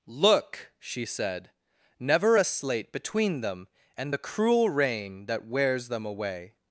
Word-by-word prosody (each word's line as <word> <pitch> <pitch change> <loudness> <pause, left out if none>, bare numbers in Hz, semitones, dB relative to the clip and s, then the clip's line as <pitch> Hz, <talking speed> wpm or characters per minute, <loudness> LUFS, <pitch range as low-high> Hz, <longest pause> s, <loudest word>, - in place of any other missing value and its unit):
Look!' - - +3
she - - -6
said,' - - -4 0.5
never 175 - +5
a 195 - +7
slate 130 - -1
between 205 - -1
them 95 -2 -6 0.3
and 140 +2 -5
the 140 - 0
cruel 230 +7 +2
rain 105 -9 -1
that 110 0 -4
wears 130 0 0
them 115 -2 -5
away! 100 -4 -7
125 Hz, 145 wpm, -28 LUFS, 105-150 Hz, 0.5 s, a